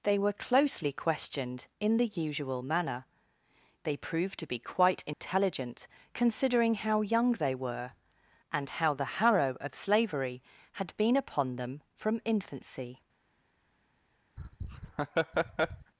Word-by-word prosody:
They 205 0 +3
were 205 +1 +2
closely 250 - +3
questioned 135 -4 -2
in 215 +2 +3
the 240 0 +3
usual 150 - -3
manner. 150 -3 -1 0.8
They 150 -2 -1
proved 175 +7 -3
to 160 - -5
be 125 -3 -3
quite 180 +9 +3
intelligent, 150 -5 -1 0.3
considering 240 -1 +4
how 215 0 +1
young 230 +3 +3
they 140 - 0
were, 125 0 -5 0.6
and 140 -2 -1
how 160 -2 +2
the 140 +6 -4
harrow 185 - +5
of 140 -1 -6
Slavery 145 - +1 0.3
had 195 -1 -6
been 225 +4 +4
upon 140 - 0
them 125 +4 -6
from 220 +1 -1
infancy. 135 - -2
165 Hz, 115 wpm, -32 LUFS, 135-215 Hz, 0.8 s, harrow